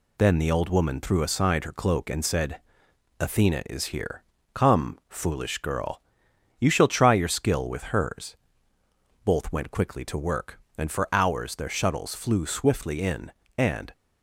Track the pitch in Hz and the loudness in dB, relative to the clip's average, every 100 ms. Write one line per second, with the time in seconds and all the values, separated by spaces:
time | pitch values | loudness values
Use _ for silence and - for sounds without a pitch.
0 | _ - 104 85 80 82 87 92 80 65 | _ 2 4 4 2 2 2 2 2 -2
1 | - 92 73 - 95 80 78 - 98 80 | 0 0 2 2 2 2 -2 -4 0 0
2 | - 80 - 87 76 - _ _ _ _ | -2 -4 0 0 -2 -6 _ _ _ _
3 | _ _ - - 101 76 - 64 - 73 | _ _ -2 4 4 2 -6 -8 -6 -6
4 | - - _ _ _ - 135 98 65 - | -8 -12 _ _ _ 2 4 4 2 -8
5 | _ - 87 71 62 - - 65 - - | _ -4 -4 -2 -6 -6 -4 -4 -6 -10
6 | _ _ _ _ _ _ 135 - 151 - | _ _ _ _ _ _ 0 4 4 6
7 | 127 107 85 - 110 76 62 64 - 110 | 4 4 0 -2 0 0 -2 -8 -2 -2
8 | 67 - - - _ _ _ _ _ _ | -2 -6 -16 -18 _ _ _ _ _ _
9 | _ _ - 80 - 78 64 - 92 67 | _ _ 0 0 0 -6 -4 -4 -4 -4
10 | 64 76 80 78 - - _ - 80 - | -8 -6 -4 -4 -6 -20 _ -6 -4 -2
11 | - 98 92 69 60 - 76 - 98 73 | 0 2 2 0 -8 -8 -6 -2 -2 -2
12 | - - - 107 78 - 139 135 - 76 | -8 -8 -2 0 0 0 0 0 -4 -2
13 | 95 78 - _ _ - 123 62 - - | -2 -4 -8 _ _ -2 0 -2 -10 -18
14 | _ _ | _ _